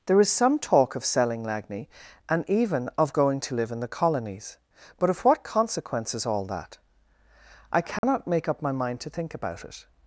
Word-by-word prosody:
There 190 +2 +6
is 205 -1 +7
some 255 +6 +4
talk 135 - +4
of - - -6
selling 115 -2 +1
Lagny, 105 -2 -7 0.4
and 160 +1 -1
even 195 - +1
of 155 -3 +2
going 140 -2 +2
to 135 -3 -4
live 115 0 -2
in 115 +1 -6
the 120 - -4
colonies. 115 - -2 0.4
But 180 0 +3
of 185 +6 -3
what 285 +5 +6
consequence 165 - -2
is 115 0 -4
all 105 -4 -2
that? - - -9 0.9
I 170 - +4
cannot 230 +4 -2
make 170 -2 0
up 155 0 -2
my 140 -2 -1
mind 125 -2 -4
to 155 - -8
think 165 0 -7
about - - -8
it. - - -16
145 Hz, 195 wpm, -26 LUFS, 120-185 Hz, 0.9 s, is